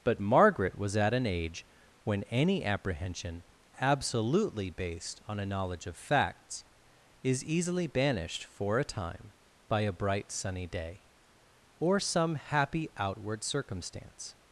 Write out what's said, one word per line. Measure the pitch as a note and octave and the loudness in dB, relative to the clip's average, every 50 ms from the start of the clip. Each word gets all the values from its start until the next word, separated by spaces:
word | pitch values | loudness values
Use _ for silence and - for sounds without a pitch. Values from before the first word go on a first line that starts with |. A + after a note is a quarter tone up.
| _ | _
But | A#2+ A2 F#2 | 2 2 2
Margaret | G2+ G2+ A#2+ D#3 G3+ G#3+ E3+ - G2 F2+ - | 2 6 8 8 8 8 6 4 0 0 0
was | - G2+ G2+ F#2+ | -2 -4 0 2
at | G#2+ G#2 G#2+ A#2 | 4 4 4 4
an | B2+ B2+ | 2 0
age | G#2+ F2+ F2 E2 D#2+ E2 - - - - - - - - - _ | 0 0 0 -2 -4 -6 -10 -16 -16 -20 -20 -20 -20 -20 -6 _
when | A#2 G#2 G2 G2+ - | 0 0 0 0 0
any | A2+ B2 D3+ F#3 G3 F3 - | 0 2 2 4 2 0 0
apprehension, | G2+ G2+ F#2+ - G2+ F2 D2 F2 F#2 E2+ - - F2 E2 E2+ - - - - - - - - | 0 -2 0 -2 -4 -4 -4 -4 -6 -6 -6 -8 -8 -8 -10 -14 -18 -20 -20 -20 -20 -6 0
absolutely | B2+ C3+ D3 C#3 - - - A#2 A2 A#2 D3 G#3 A3 - - G#2+ G2 F#2 | 2 2 2 2 0 -2 0 0 2 4 4 2 2 2 -2 -4 -4 -4
based | E2 - F#2+ F2 E2+ E2+ - - - - - | -4 -4 -4 -4 -4 -6 -8 -12 -12 -12 -10
on | - G#2+ G2+ | -6 -6 -4
a | G2+ | -4
knowledge | G2 G2 G2 F#2+ F2+ F2+ E2+ - | -2 -2 -2 -2 -2 -4 -6 -8
of | F#2+ E2+ | -10 -10
facts, | - - - D3 C3 G#2 F2 - - - - - - - - _ - _ - - - - - - - - | -12 -2 2 4 4 4 2 -2 -10 -14 -14 -14 -14 -14 -18 _ -20 _ -20 -20 -20 -20 -20 -20 -4 0
is | C3 C3 C3 - | 0 0 0 0
easily | D3+ D#3 F3 E3+ F3 F3+ F3+ F3 | 0 0 0 0 0 0 -2 -2
banished | D3+ - B2+ C3+ D3 B2+ F#2 E2 D#2+ - - - | 0 2 2 2 2 2 0 -2 -4 -8 -10 -10
for | - - - G2+ G2+ G#2+ B2 | -12 -8 -4 0 2 2 2
a | D3 | 0
time | - - G#2+ F2+ E2+ - - - G#2+ - _ _ _ _ _ _ - | 0 -4 -6 -6 -6 -8 -10 -16 -20 -20 _ _ _ _ _ _ -2
by | A2+ G#2+ | 0 2
a | G#2+ G#2 F#2+ | 2 0 0
bright | - G#2 G2 G2 G#2 - - | 0 0 0 0 0 -2 -6
sunny | - - - G2 F#2 F2+ F2+ | -8 -6 -6 -4 -4 -6 -6
day, | E2+ - F2+ E2 E2 F2+ - - - _ _ - _ _ - - _ _ _ _ - _ - | -6 -6 -6 -6 -6 -10 -14 -20 -20 _ _ -20 _ _ -20 -20 _ _ _ _ -20 _ -2
or | D3+ F3 G3 G3+ | 2 2 2 2
some | - - - F3+ E3 E3 E3 | 0 0 2 2 2 2 0
happy | C3+ - - D3 D3+ C#3 - - E3 D#3+ - - | -4 -4 0 2 2 2 2 0 -4 -4 -4 -4
outward | - G2+ G2 F#2+ G#2+ G2 G#2 A2 A2 - | -2 -2 -2 -2 -4 -6 -6 -6 -6 -4
circumstance. | - - C#3+ C3 - G2+ F2+ - - - - - - - - - - - - - _ | -4 -2 -4 -4 -4 -8 -8 -8 -8 -12 -12 -16 -16 -16 -16 -16 -16 -16 -20 -20 _